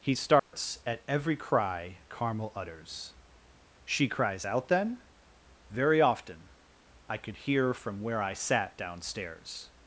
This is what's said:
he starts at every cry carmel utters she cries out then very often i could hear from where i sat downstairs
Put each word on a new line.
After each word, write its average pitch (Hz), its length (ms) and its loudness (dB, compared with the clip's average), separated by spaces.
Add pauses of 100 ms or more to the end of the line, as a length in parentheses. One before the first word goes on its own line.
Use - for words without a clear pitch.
he 135 140 2
starts - 720 2
at 117 220 -4
every 147 280 0
cry 92 720 -2
carmel 110 480 -4
utters 82 560 -10 (720)
she - 240 0
cries 101 380 -2
out 110 240 -2
then 208 340 2 (720)
very 147 280 4
often 92 500 2 (600)
i 110 80 -4
could 104 180 -10
hear 135 380 2
from 101 280 -6
where 113 200 -2
i 95 120 -2
sat 104 440 0
downstairs 87 920 -10 (160)